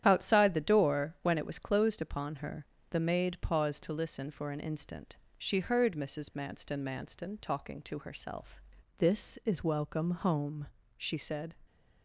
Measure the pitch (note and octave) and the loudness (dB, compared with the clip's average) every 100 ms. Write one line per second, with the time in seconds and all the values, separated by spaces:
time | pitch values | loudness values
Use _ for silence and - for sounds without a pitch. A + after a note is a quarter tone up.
0 | G3+ F#3+ - G#3 G3+ E3 D3 G#3+ D#3 C#3+ | 6 6 6 6 8 4 4 6 6 2
1 | D3 - F3 E3 - - - G#3 A3 - | -2 -2 0 2 0 -6 2 4 4 0
2 | D3+ - C#3+ D3+ C#3+ D3 - _ _ E3+ | -4 -4 -6 -6 -8 -8 -12 _ _ 0
3 | E3 F3 F3+ F3 - D#3+ D3+ C#3+ - D#3 | 2 2 0 -2 0 2 2 -2 -6 -4
4 | D#3+ - C#3 - D3 C#3+ D#3+ D3+ - D#2 | -4 -4 -8 -6 -6 -4 -4 -6 -6 -10
5 | - - _ _ - F#3+ F3 A#3+ A#3+ D#3+ | -12 -18 _ _ -2 -2 0 2 2 0
6 | C#3 - C#3+ C#3 C#3 - - C#3+ C#3 B2+ | -6 -6 -8 -8 -8 -8 -6 -4 -4 -6
7 | - - F3 G#3+ - C#3 - C#3+ - D3+ | -8 -10 -10 -8 -6 -6 -6 -12 -8 -8
8 | - D3+ - G1+ - - - - _ _ | -8 -10 -8 -10 -12 -20 -20 -20 _ _
9 | E3 G#3 - - - D#3+ D#3+ D3+ D3 D#3+ | 2 2 -2 -2 -2 0 0 -2 -2 -2
10 | E3+ F3 F#3+ D3+ D3 D3+ D3 - _ _ | -2 0 2 2 0 -6 -10 -14 _ _
11 | - E3 - D3+ E3 - - _ _ _ | -6 -4 -4 -6 -6 -12 -20 _ _ _